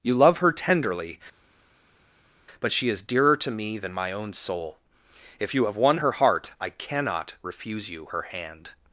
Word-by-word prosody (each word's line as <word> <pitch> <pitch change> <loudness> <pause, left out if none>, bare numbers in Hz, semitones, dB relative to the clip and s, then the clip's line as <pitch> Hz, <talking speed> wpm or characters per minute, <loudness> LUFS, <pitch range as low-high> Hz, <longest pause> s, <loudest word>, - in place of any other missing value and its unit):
You 125 - +1
love 165 +7 +8
her 175 -1 +6
tenderly, 145 - 0 1.4
but - - -1
she 125 - +3
is 100 -4 -2
dearer 135 +7 +5
to 150 - -2
me 110 0 -5
than 95 -3 -8
my 95 0 -3
own 105 0 -8
soul." 80 -3 -5 0.6
"If - - -4
you - - +3
have 105 - -4
won 140 +8 +4
her 140 -6 +1
heart, - - +3
I - - -4
cannot 145 -1 -4
refuse 110 -2 -8
you 80 -2 -12
her - - -4
hand. 80 +1 -11
110 Hz, 175 wpm, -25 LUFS, 95-140 Hz, 1.4 s, love